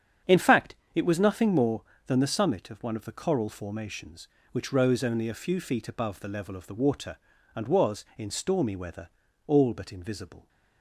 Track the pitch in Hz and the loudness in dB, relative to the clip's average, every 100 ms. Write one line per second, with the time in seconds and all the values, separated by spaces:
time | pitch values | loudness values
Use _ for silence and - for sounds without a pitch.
0 | _ _ - 185 - 220 - - _ 165 | _ _ 4 6 8 6 4 -20 _ -2
1 | 175 165 208 - 226 165 117 110 _ _ | 0 4 2 4 2 4 2 0 _ _
2 | - 127 139 - 190 95 - 110 120 110 | 0 2 2 2 0 0 -8 -10 -8 -8
3 | - - - 139 107 - 101 107 104 - | -8 -8 -2 0 -2 -6 -10 -8 -10 -12
4 | 78 87 - _ _ 127 - 135 127 120 | -16 -20 -20 _ _ -8 -2 2 4 2
5 | 123 113 113 107 - 180 - 123 - - | 0 -2 -4 -6 -4 -4 -2 -6 -6 -6
6 | 113 98 101 104 101 95 - 101 139 139 | -6 -6 -10 -8 -8 -12 -12 -2 -2 -2
7 | - 80 _ _ _ - 113 190 123 104 | -10 -16 _ _ _ -10 0 2 2 -2
8 | - - 104 - - 190 120 95 87 - | -14 -12 -8 -6 -2 0 -2 -4 -10 -12
9 | 90 _ _ _ - 147 127 104 95 95 | -18 _ _ _ 2 4 4 0 -10 -12
10 | 90 101 85 - _ _ _ _ | -10 -10 -12 -18 _ _ _ _